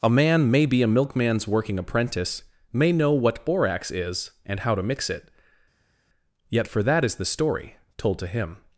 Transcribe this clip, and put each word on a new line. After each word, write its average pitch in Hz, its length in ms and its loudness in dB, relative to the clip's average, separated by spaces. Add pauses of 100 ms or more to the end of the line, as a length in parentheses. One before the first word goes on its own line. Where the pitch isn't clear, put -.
A 117 60 2
man 147 400 4
may 139 160 4
be 127 160 2
a 120 60 4
Milkman's 117 600 0
Working 107 300 0
Apprentice, 92 680 -4 (300)
may 151 180 2
know 156 200 2
what 120 340 2
borax 135 460 0
is 87 400 -6 (140)
and 98 160 -6
how 113 140 0
to 95 60 -2
mix 107 280 -4
it, - 200 -8 (1200)
yet 113 180 0
for 107 140 -2
that 147 220 2
is 113 120 -2
the 95 80 -8
story - 520 -4 (200)
told 95 220 -2
to 92 80 -8
him. 85 380 -8 (140)